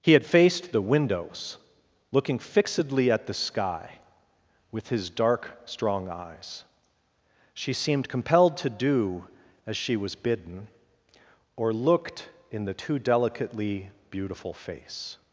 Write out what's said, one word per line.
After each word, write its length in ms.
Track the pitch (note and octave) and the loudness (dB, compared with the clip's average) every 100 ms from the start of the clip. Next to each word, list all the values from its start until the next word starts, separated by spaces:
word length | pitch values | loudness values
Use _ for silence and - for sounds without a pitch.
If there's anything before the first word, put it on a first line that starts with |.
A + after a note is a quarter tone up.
He 120 | - | 8
had 120 | D3+ | 8
faced 460 | D#3 F3 F3 F3 - | 8 6 6 4 -2
the 100 | A2+ | -2
windows, 760 | G2 D3 C3+ F2+ E2 - - - _ _ _ _ _ | 2 2 2 -2 -4 -12 -14 -14 _ _ _ _ _
looking 280 | C3+ - B2 | 0 0 -6
fixedly 680 | - G3+ G3+ - D3 C3+ B2 | 0 0 2 -2 0 2 4
at 160 | A2 - | 2 -2
the 60 | |
sky 680 | B2 - - F#2+ E2 - - _ _ _ _ _ _ _ | -6 -6 -2 -2 -4 -10 -20 _ _ _ _ _ _ _
with 180 | A2 - | -10 -4
his 200 | A#2 F2+ | -4 -2
dark 520 | E2+ A2+ A#2+ - - | 0 2 2 -4 -18
strong 440 | - - A2 G2 F#2 | -18 -4 -2 -2 -6
eyes. 540 | F2 F2 E2 - - - _ _ _ _ _ _ _ _ | -10 -12 -16 -16 -18 -20 _ _ _ _ _ _ _ _
She 200 | - - | -8 -4
seemed 360 | B2+ - C#3+ B2+ | -2 0 0 0
compelled 480 | B2+ - E3 F3+ D3+ | -6 4 6 6 2
to 120 | C#3+ | -6
do 560 | G#2+ C3 C3+ G2+ F2+ - - _ _ | -2 0 2 0 -4 -12 -20 _ _
as 120 | - A2 | -10 -6
she 180 | - | -2
was 200 | A2+ G2 | -2 -2
bidden, 520 | - A#2+ A2+ E2+ F2+ G#2+ _ _ _ _ _ _ _ _ | -4 -2 -2 -6 -16 -16 _ _ _ _ _ _ _ _
or 160 | - A2+ | -4 -2
looked 560 | A2 C3+ E3+ - - - - _ | 0 2 2 0 -14 -18 -20 _
in 140 | A2 | -6
the 80 | G2+ | -6
too 280 | F#2 - C#3+ | -6 -4 -2
delicately 920 | B2 A#2+ A#2+ - B2 A2 G#2 G2+ F#2+ _ _ | 2 2 2 -2 -8 -4 -4 -4 -8 _ _
beautiful 420 | G2 F#2+ - F#2+ | -8 -6 -8 -10
face. 640 | - - D#2 - - - - _ | -12 -14 -14 -14 -14 -14 -16 _